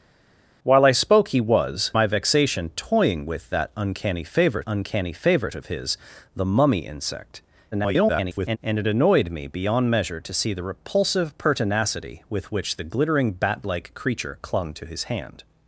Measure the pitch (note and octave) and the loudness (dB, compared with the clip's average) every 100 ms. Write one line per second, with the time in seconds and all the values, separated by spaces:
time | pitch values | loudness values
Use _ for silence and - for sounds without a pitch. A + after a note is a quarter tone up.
0 | _ _ _ _ _ _ B2 C3+ C3+ B2+ | _ _ _ _ _ _ 4 8 8 4
1 | - G#3+ G#3 C3 A2 G#2+ C2+ D#2 - A2 | 6 4 6 0 4 4 4 -2 0 2
2 | A2 G2+ - D3 C#3+ - E2 - - A3+ | 2 2 2 2 2 0 -6 -8 -2 2
3 | D#3+ E2 D2 D#2+ - E2+ D2+ - G2+ F#2+ | 2 0 -4 -8 -4 -2 -2 -4 -4 -2
4 | G#2 F2 D2+ - F3 A2 - G#2 F#2+ G#2+ | -2 -4 -2 2 2 0 -4 -4 -2 -4
5 | F2+ E2 E3+ F3 F#2 D2+ - D#2 B1+ - | -4 -2 0 2 0 -8 -8 -8 -6 -8
6 | - - - - F#2+ G#2+ D3 G2 A#1 D2 | -10 -20 -16 -4 0 2 4 2 -4 -8
7 | - - - - _ _ _ G#2 G2+ B2 | -8 -10 -14 -20 _ _ _ -4 0 2
8 | G#3+ - F#2 F#2 F#2 A2+ A2+ G#2+ G#2 G#2+ | 2 2 -2 -4 -4 -2 -2 0 0 2
9 | E3+ F3 E2+ E2 C#2+ F2+ F#2+ A#2+ B2 A2+ | 4 4 2 -4 -8 -4 -2 0 2 0
10 | F2 E2 - G#2 A2+ F2+ F2+ F2+ - G3+ | -2 -8 -6 -4 -2 -4 -6 -10 -2 0
11 | G3 F#3+ D#3+ - D#3+ C#3 G#2 G#2 A2 - | 0 0 -2 -2 -2 0 0 0 -2 -4
12 | D2 - _ G#2 - G2+ - - D#2+ A2+ | -10 -16 _ -6 -4 -6 -4 -8 -6 -2
13 | D#3 D3+ A#2+ F2+ G2+ G#2+ G2+ F2+ - - | 0 2 0 0 -2 -2 -4 -6 -6 -6
14 | C3+ A#2 D2 C#2 - G2+ E2 D2+ D#2+ D#2+ | -4 -4 -6 -12 -4 -4 -2 -8 -10 -10
15 | - A2+ B1+ - _ _ | -6 -6 -8 -16 _ _